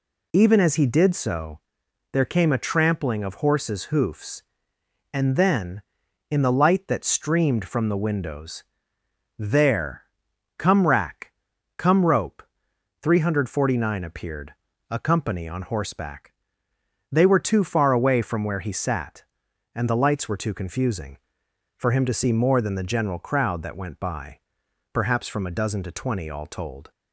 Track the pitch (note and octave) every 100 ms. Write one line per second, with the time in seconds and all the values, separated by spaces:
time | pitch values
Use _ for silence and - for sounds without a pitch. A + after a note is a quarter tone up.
0 | _ _ _ F#3 G#3+ G#3+ F3 - C3+ D3
1 | F#3 F3 A2 E2+ D#2+ D#2 _ _ _ _
2 | _ C3+ B2+ F3 E3 C3 - E3 D#3+ E3
3 | C3 G#2+ G2 - D3 D3 - G2+ - D3+
4 | G2+ D2 - - _ _ _ _ _ _
5 | _ C#3+ C3+ C3 F#3+ C3+ F2 G2 _ _
6 | _ _ _ D3 C3 B2+ D3+ F#3+ - A#2
7 | - - - E3 D#3+ A#2+ F2+ A#2+ A2 G2+
8 | G#2+ G#2 E2+ D2 D#2+ - _ _ _ _
9 | _ _ _ - G#2 C#3 D3 G2+ D2 -
10 | _ _ _ _ _ - E3+ G3 F3 A#2+
11 | E2 - - _ _ _ _ - F3 F#3+
12 | E3+ B2+ E2+ - - _ _ _ _ _
13 | D3+ E3+ E3 D3 B2+ - C3+ B2 A2 G2+
14 | E2+ - F2 D2+ C#2+ - _ _ _ A#2
15 | - E3 - F2+ D#2+ F2 F#2 A2 G2+ -
16 | D2+ C#2+ _ _ _ _ _ _ _ _
17 | _ C#3+ F#3 F#3+ - A3 F#3 E3 C#3+ B2
18 | C3 B2 A2 A2 G#2 G2 G2 F#2+ - G#2
19 | C#2 - _ _ _ _ _ A#2 A#2+ A#2
20 | C#3 D3 - G2+ A2+ G2 F#2 B2+ B2+ F#2
21 | C#2 C2+ _ _ _ _ _ _ B2 C3
22 | B2+ A2+ B2+ A2+ B2+ C3 G#2 F#2+ F2+ A#2
23 | G#2 F2 - C#3+ A#2+ F2 D#2+ D2 F#2 -
24 | F#2 D#2 C#2+ - _ _ _ _ _ A#2
25 | G#2 B2 - G#2+ F2+ F2 G#2+ G#2 F2 -
26 | C3 G2+ D#2+ D2 D2+ - D#2+ C2+ C#2+ _
27 | _